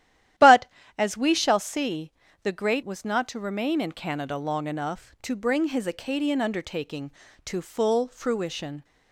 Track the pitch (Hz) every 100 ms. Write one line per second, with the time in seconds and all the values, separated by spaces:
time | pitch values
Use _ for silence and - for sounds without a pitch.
0 | _ _ _ _ 285 247 - - - -
1 | 214 214 277 320 - 208 - 302 277 156
2 | 160 _ _ _ 202 180 208 254 202 185
3 | 208 220 254 233 202 202 254 320 180 -
4 | 165 147 135 143 151 151 151 151 147 180
5 | - _ - 226 233 277 320 269 185 170
6 | - 277 294 277 220 196 - 170 143 147
7 | 143 - - - - 185 - - 220 226
8 | 247 - 254 226 175 - 156 147 - _
9 | _